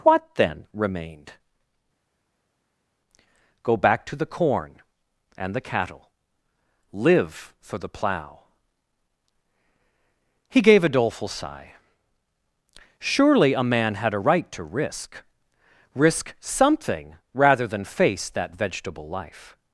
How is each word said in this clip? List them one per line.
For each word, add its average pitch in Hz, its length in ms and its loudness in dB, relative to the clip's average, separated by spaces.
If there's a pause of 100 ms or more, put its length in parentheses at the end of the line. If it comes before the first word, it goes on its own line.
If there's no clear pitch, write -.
What 320 300 2
then 85 400 -2
remained? 82 600 -8 (2250)
Go 117 160 0
back 101 300 2
to - 80 -10
the 151 100 -6
corn 110 560 -4 (560)
and 95 180 -8
the - 140 -8
cattle, 82 400 -6 (840)
live 107 680 0
for - 160 -12
the 95 120 -10
plow. 78 520 -6 (2000)
He 269 120 2
gave 208 220 6
a 165 60 0
doleful 117 380 -2
sigh. 71 460 -14 (1200)
Surely 254 560 4
a 127 100 -2
man 113 320 0
had 104 180 -2
a 104 60 -4
right 147 340 0
to - 120 -12
risk - 600 -10 (720)
risk 156 440 0
something 90 760 0 (180)
rather 131 320 4
than 101 180 -6
face 120 460 -2
that 87 260 -6
vegetable 85 520 -8
life. 87 500 -12 (160)